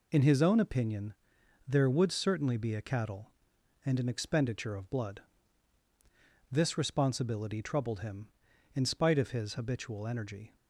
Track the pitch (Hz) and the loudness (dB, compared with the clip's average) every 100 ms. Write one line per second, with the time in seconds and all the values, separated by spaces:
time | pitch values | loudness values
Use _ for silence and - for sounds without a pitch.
0 | _ 156 139 135 165 226 202 131 113 104 | _ 4 6 6 6 4 2 0 -2 -4
1 | 104 - _ _ _ _ - 139 135 139 | -8 -12 _ _ _ _ 0 4 4 4
2 | 185 - 196 180 139 117 113 107 - 127 | 2 2 0 0 0 0 -2 -4 -4 -4
3 | 110 98 110 _ _ _ _ _ 135 127 | -4 -8 -14 _ _ _ _ _ -2 0
4 | 123 117 - 160 127 107 117 101 98 135 | 0 -4 0 2 2 -2 -6 -8 -4 -4
5 | 107 95 _ _ _ _ _ _ _ _ | -4 -10 _ _ _ _ _ _ _ _
6 | _ _ _ _ _ 131 165 - 135 - | _ _ _ _ _ -2 0 -2 -2 0
7 | 135 - 120 107 107 107 - 151 120 104 | 0 0 -4 -4 -4 -6 -4 -4 -4 -6
8 | 107 98 107 _ _ _ _ - 127 - | -8 -10 -16 _ _ _ _ -2 -2 2
9 | 165 147 123 123 107 - 117 123 - 104 | 2 4 0 -4 -4 -6 -6 -6 -6 -8
10 | 107 120 104 101 107 _ | -6 -6 -8 -12 -16 _